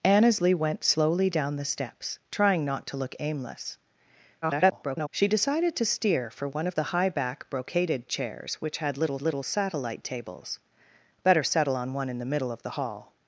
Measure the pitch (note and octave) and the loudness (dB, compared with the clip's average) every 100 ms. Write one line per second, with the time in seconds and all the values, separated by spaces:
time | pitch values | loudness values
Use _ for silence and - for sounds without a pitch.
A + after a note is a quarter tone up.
0 | F#3+ G3+ A#3 G#3 F3+ F3 D#3 - - - | 6 6 6 6 2 4 0 0 0 2
1 | D#3 F3+ F#3+ E3+ C#3+ C#3+ C#3 - A#2+ _ | 2 4 2 2 -2 -4 -4 -4 -6 _
2 | - - _ - G3+ F3+ C#3+ C#3 - C#3 | -12 -12 _ 2 4 4 0 -2 -4 -6
3 | C3 - D3 D3+ B2 - - - _ _ | -6 -4 -4 -4 -6 -8 -12 -14 _ _
4 | _ _ _ _ D#3+ D3 F#3 - C#3+ C3+ | _ _ _ _ -2 4 2 2 -6 -4
5 | D3+ - G3 G3+ - D4+ E4+ - A3+ - | -4 0 2 4 2 2 0 0 -2 0
6 | G#3+ D3 A#2 - C#3+ D3 E3+ F3 D3+ F3 | 2 2 0 -6 -4 -2 -2 -2 0 0
7 | F#3 D#3 B2+ C3+ - C3 B2+ F3 F3+ C3 | 2 0 -2 -6 -6 -6 -2 -2 0 -2
8 | A#2+ - A#2+ B1+ - - D#3 - D3+ C3 | -2 -4 -4 -6 -10 -6 -6 -2 -4 0
9 | D#3 C#3 D3+ C#3 C3+ G#3 G3 D3+ A#2+ G#2+ | -2 0 0 -2 -2 -2 -2 -2 -4 -6
10 | - B2+ A#2 E2+ - - _ _ _ _ | -6 -8 -8 -12 -10 -12 _ _ _ _
11 | _ _ F#3 E3 C3+ E3 C#3+ C3 B2 C3+ | _ _ 4 4 4 2 2 0 -2 -4
12 | C3 B2 B2 D3 B2+ A#2 - - B2+ G#2 | -4 -4 -2 -2 -2 -6 -6 -4 -4 -6
13 | - _ | -14 _